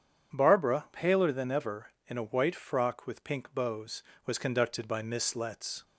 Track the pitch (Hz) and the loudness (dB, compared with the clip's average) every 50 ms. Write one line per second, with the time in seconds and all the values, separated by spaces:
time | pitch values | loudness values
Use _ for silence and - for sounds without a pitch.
0 | _ _ _ _ _ _ - 135 135 151 196 202 151 120 127 147 - - - - | _ _ _ _ _ _ 0 4 6 8 8 6 6 2 2 0 -2 -8 -10 -2
1 | 165 175 190 190 185 160 127 131 127 127 131 147 - 110 104 107 - - _ _ | 2 2 4 4 4 2 0 -2 -4 -2 -2 -2 -2 -4 -8 -8 -12 -18 _ _
2 | _ - 123 123 113 107 - 127 135 170 175 - - - - 131 120 123 117 - | _ -8 -6 -6 -6 -2 0 2 2 2 0 -4 -10 -2 0 0 0 0 -2 -4
3 | - 127 113 - _ - 147 135 - - - 135 123 120 110 107 110 113 - - | -10 -12 -12 -10 _ -6 -6 -6 -6 -8 -4 -2 -2 -2 -4 -6 -8 -12 -14 -14
4 | _ - - _ _ - 120 - - 135 120 123 120 - - - 113 110 113 110 | _ -20 -20 _ _ -6 -6 -2 -2 0 4 4 2 2 2 -8 -4 -4 -4 -4
5 | 110 113 120 120 - - - 120 113 113 101 _ - - - - - _ _ | -2 -4 -4 -2 -2 -4 -4 -4 -6 -6 -6 _ -10 -10 -10 -12 -14 _ _